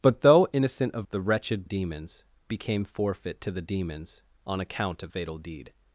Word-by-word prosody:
But 130 -4 +6
though 155 +6 +10
innocent 135 -2 +1
of 115 -4 -6
the 100 - -3
wretched 110 -1 0
demons 85 -4 -6 0.2
became 105 -2 -3
forfeit 100 -1 -4
to 105 - -4
the 90 0 -6
demons 80 -3 -6 0.2
on 95 0 -3
account 95 -2 -4
of 85 - -13
fatal 85 -2 -7
deed. 80 -3 -13
95 Hz, 170 wpm, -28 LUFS, 85-110 Hz, 0.2 s, though